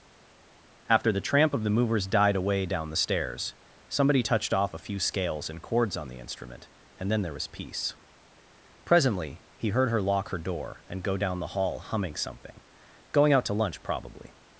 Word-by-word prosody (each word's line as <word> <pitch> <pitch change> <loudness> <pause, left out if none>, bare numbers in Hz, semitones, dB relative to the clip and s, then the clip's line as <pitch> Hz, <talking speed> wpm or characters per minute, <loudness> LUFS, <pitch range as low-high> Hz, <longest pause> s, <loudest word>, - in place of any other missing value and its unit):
After 115 - +5
the 100 -1 -1
tramp 150 +2 +4
of 110 - -2
the 105 - +1
movers 110 -2 +2
died 100 +1 +4
away 95 0 0
down 80 -2 -3
the - - -8
stairs, - - 0 0.3
somebody 140 -2 +4
touched 115 -2 +1
off 95 -4 +1
a 80 - -8
few 100 -2 -6
scales 90 -6 -1
and 80 +1 -10
chords 115 -4 +1
on 75 - -7
the 65 0 -12
instrument, - - -11 0.3
and 95 +2 -4
then 110 -1 +2
there 85 -6 -5
was 70 - -4
peace. - - -5 0.9
Presently 110 - +3
he 110 - -2
heard 120 +3 +2
her 110 -3 +2
lock 100 0 0
her 90 - -4
door 85 -2 -6
and 95 0 -7
go 95 0 -1
down 95 -3 -1
the 90 - -6
hall 95 -1 -1
humming 95 -8 -4
something; - - -7 0.5
going 145 0 +6
out 135 -3 +5
to - - -1
lunch, 105 -4 -1
probably. - - -7
100 Hz, 190 wpm, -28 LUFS, 90-115 Hz, 0.9 s, going